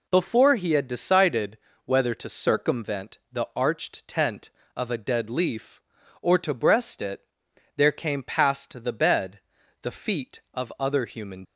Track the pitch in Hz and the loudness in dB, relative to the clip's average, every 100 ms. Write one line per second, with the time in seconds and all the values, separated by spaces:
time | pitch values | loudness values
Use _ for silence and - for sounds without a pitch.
0 | _ 185 - 233 277 240 175 147 127 123 | _ 2 4 4 6 4 2 0 0 -4
1 | - 190 190 120 104 104 _ _ - 131 | 2 4 4 0 -4 -10 _ _ 0 2
2 | 123 117 110 - - 110 - 127 110 101 | 2 -2 -4 -2 2 2 0 -2 -4 -6
3 | 101 - _ 120 113 131 135 165 - - | -8 -18 _ -6 -4 0 0 0 -8 -12
4 | - - 139 104 - _ _ - 120 117 | -6 -2 -2 -2 -16 _ _ -8 -4 -4
5 | 104 120 113 131 175 110 - - _ _ | -2 -2 -2 -2 -2 -4 -12 -20 _ _
6 | _ _ 175 180 - 127 151 226 - - | _ _ 0 2 0 0 4 2 0 -6
7 | 101 - _ _ _ _ _ - 147 147 | -6 -8 _ _ _ _ _ 0 0 2
8 | 156 143 - - 143 135 - 123 117 113 | -4 -4 -4 2 2 0 -8 -6 -8 0
9 | 165 139 95 104 _ _ _ _ 127 - | 0 2 -2 -12 _ _ _ _ -10 -6
10 | - 180 127 - _ - 120 - 135 139 | -4 -4 -4 -16 _ -10 -10 -4 -2 0
11 | 117 113 101 92 95 | -2 -8 -10 -12 -14